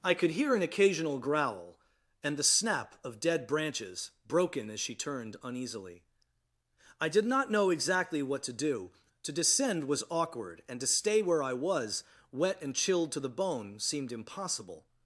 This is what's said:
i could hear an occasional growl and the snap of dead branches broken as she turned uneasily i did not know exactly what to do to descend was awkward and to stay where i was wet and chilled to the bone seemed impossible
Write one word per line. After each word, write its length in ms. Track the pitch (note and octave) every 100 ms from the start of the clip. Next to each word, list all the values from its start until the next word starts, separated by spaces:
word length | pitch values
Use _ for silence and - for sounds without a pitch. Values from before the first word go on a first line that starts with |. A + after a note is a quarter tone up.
i 120 | F#3
could 160 | F3 E3+
hear 240 | D#3+ C#4+
an 80 | A#3
occasional 560 | E3+ - G3 E3 D#3+ C#3
growl 600 | B2+ D3+ C3+ G2 F2 E2+ _ _ _ _
and 120 | D3
the 80 | D3
snap 520 | D3 - A3 D#3 G#2 -
of 160 | C3 A2
dead 260 | E3 E3
branches 640 | B2 D3+ D#3 - G2 F2+ - _ -
broken 440 | D#3+ F3+ C#3+ G#2+
as 80 | G#2+
she 160 | -
turned 420 | A2 D3+ C3+ A2+ G#2
uneasily 580 | B2+ B2 B2 G#2+ F#2+ F2 _ _ _ _ _ _ _ _ - -
i 80 | D#3+
did 180 | F#3
not 260 | A3 C4+ C4
know 180 | G#3+ F#3+
exactly 540 | E3 D3+ F#3 F3 D3+
what 180 | C3+ C3+
to 100 | -
do 360 | A#2 D3+ A#2+ F#2 _ _ _
to 80 | -
descend 520 | D3 D#3+ - C4+ F3
was 200 | C#3 C#3+ -
awkward 540 | E3 E3 A#2+ F#2+ E2+ -
and 120 | B2
to 80 | C3
stay 340 | - G#3 G#3+
where 220 | F#3 D#3+
i 100 | C3+
was 500 | B2+ E3 E3+ A2 - - - _
wet 280 | B2+ F#3 G3
and 120 | C#3+
chilled 360 | B2 - F3+ D#3+
to 80 | D3
the 100 | C3+
bone 480 | A#2 F#3+ C3 G2+ G#2
seemed 340 | - D3 C3
impossible 760 | A#2 A2 - F#3 - F#2+ D#2+ _ _